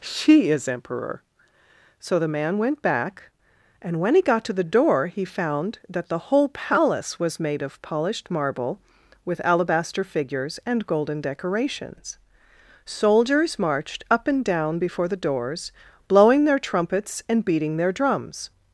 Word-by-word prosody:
"She 310 - +5
is 150 -5 0
emperor." 125 -2 -6 0.8
So 180 - -1
the 165 -2 -1
man 155 +6 -2
went 270 +8 -1
back, - - -2 0.5
and 170 -4 -4
when 210 - +2
he 380 - +7
got 225 -8 +2
to 225 - -4
the 190 - -1
door, 235 - +3
he 185 +2 -5
found 180 +1 -4
that 180 -2 -7
the 170 +9 -5
whole 285 0 +5
palace 295 +2 0
was 165 -2 -3
made 150 -2 -3
of 140 -1 -8
polished 170 +8 -4
marble, 140 +1 -3 0.5
with 175 -2 -5
alabaster 175 +1 +1
figures 145 -5 -5
and 235 -3 -2
golden 150 -2 -3
decorations. 185 - -5 0.7
Soldiers 240 +9 +3
marched 155 -5 -2
up 230 +2 +2
and 275 -3 +1
down 165 -6 -1
before 175 0 -2
the 200 -2 -4
doors, 140 0 -4 0.4
blowing 225 +9 +8
their 280 -2 +4
trumpets 185 0 -2
and 230 -1 +1
beating 155 -4 -1
their 175 +3 +1
drums. 265 - -2
180 Hz, 150 wpm, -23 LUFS, 155-225 Hz, 0.8 s, blowing